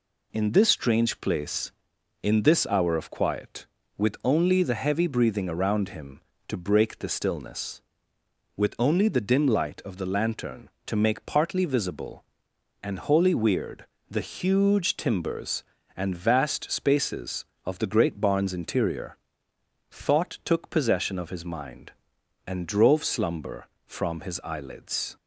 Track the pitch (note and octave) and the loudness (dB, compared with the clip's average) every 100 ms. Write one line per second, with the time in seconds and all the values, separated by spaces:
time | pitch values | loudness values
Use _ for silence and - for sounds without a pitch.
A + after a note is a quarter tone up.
0 | _ _ _ A2 G#2+ D3 A3 - B2 A2+ | _ _ _ -2 4 4 4 2 2 4
1 | A#2 - G#2 E2 D2 - - _ _ _ | 2 0 0 0 -2 -8 -10 _ _ _
2 | _ _ G#2 G#2+ A2+ E3 - G2+ F2 D#2+ | _ _ 2 4 4 4 2 0 2 0
3 | - - F2 C#2+ - - - _ _ - | -4 -2 -2 -2 -10 -18 -18 _ _ -2
4 | G#2+ - B2 D3+ F3 F#3 D#3 A2 B2+ D3 | -2 0 0 2 4 2 2 0 0 0
5 | E3+ B2 A#2 G2+ F#2 E2+ F#2+ G#2 G2 F2 | 0 2 2 2 -2 0 0 0 -2 -6
6 | C#2 C2+ _ _ - F#2 F2 G#2 A2+ - | -12 -16 _ _ -8 -8 2 4 4 0
7 | F#2 - G2 E2 A#1 A#1 - - _ _ | -8 -2 -2 -4 -8 -10 -12 -14 _ _
8 | _ _ _ _ _ - G#2 - B2 F3 | _ _ _ _ _ -2 -2 2 2 4
9 | G#3+ C#3 G2+ C3 D3 G2+ D2+ - G#2 F#2 | 2 0 2 2 4 2 0 -6 -12 -6
10 | F#2 G2+ A2+ A2 D2+ B1+ - _ - G#2+ | -2 0 0 -2 -8 -10 -18 _ -4 0
11 | A2 G#2+ - D3+ E3 F#3 F3 B2+ F#2 C#2+ | 0 0 -2 0 0 0 0 0 -2 -6
12 | B1+ A1+ _ _ _ _ _ _ G2+ F#2+ | -10 -10 _ _ _ _ _ _ -8 -6
13 | - D#3 F#3 D3 G#2+ F2 A#1+ A1+ - _ | 2 4 4 4 2 2 -2 -12 -18 _
14 | _ A#2 - - F3+ G3 G3 G#3 E3+ - | _ -6 -6 -4 0 2 4 2 0 -4
15 | C#3+ G2 D#2 A1 A#1 - _ _ _ - | -2 -2 -2 -6 -6 -10 _ _ _ -4
16 | G2 F2 G#2 B2+ D3 - - - - C#3+ | -4 0 2 2 2 -4 -8 -4 0 0
17 | - C#2 A#1+ - - _ - F2+ G#2 G#2+ | 0 -6 -8 -12 -14 _ -8 -4 0 4
18 | D3 G2+ G2+ G2 G2 F2+ E2 C3 G#2 C#2 | 2 2 0 2 0 -4 -4 0 0 -2
19 | A1+ - _ _ _ _ _ _ _ - | -8 -14 _ _ _ _ _ _ _ -6
20 | - D3 F3+ - - E3 - D#3+ A#2+ F#2 | 0 0 0 -8 -2 -2 0 -2 2 0
21 | - F#2 E2+ F2+ E2+ D#2+ C#2 B1 - _ | 0 -6 -6 -8 -6 -8 -10 -14 -20 _
22 | _ _ _ _ - F#2 E2+ G2+ A#2 D3+ | _ _ _ _ -6 -6 -2 4 6 6
23 | - - F2+ E2 C#2+ A#1+ - _ _ - | 0 -2 -2 -2 -6 -12 -14 _ _ -4
24 | F2+ E2 F#2 E2+ - D#2 C#2 B1 - - | -4 -4 -8 -8 -8 -8 -8 -14 -10 -8
25 | - - | -8 -12